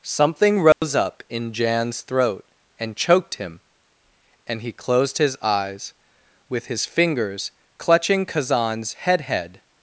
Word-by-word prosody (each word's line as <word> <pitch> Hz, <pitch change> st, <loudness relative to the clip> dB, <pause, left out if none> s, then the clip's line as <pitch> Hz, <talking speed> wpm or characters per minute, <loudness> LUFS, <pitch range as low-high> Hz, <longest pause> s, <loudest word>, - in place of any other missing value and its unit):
Something 175 Hz, +7 st, +3 dB
rose 155 Hz, -2 st, +5 dB
up -, -, 0 dB
in 115 Hz, -1 st, -6 dB
Jan's 115 Hz, 0 st, -1 dB
throat 125 Hz, -4 st, -1 dB, 0.4 s
and 110 Hz, -2 st, -6 dB
choked 175 Hz, -, +3 dB
him, 85 Hz, -5 st, -11 dB, 0.9 s
and 115 Hz, -1 st, -5 dB
he 120 Hz, -, -6 dB
closed 130 Hz, +5 st, 0 dB
his 140 Hz, -3 st, +2 dB
eyes, 100 Hz, -2 st, -2 dB, 0.6 s
with 120 Hz, -2 st, -4 dB
his 120 Hz, -4 st, -2 dB
fingers 120 Hz, -, 0 dB, 0.3 s
clutching 170 Hz, +3 st, +3 dB
Kazan's 115 Hz, -9 st, -1 dB
head 180 Hz, +7 st, +1 dB
head. 95 Hz, -, -5 dB
120 Hz, 130 wpm, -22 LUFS, 110-155 Hz, 0.9 s, rose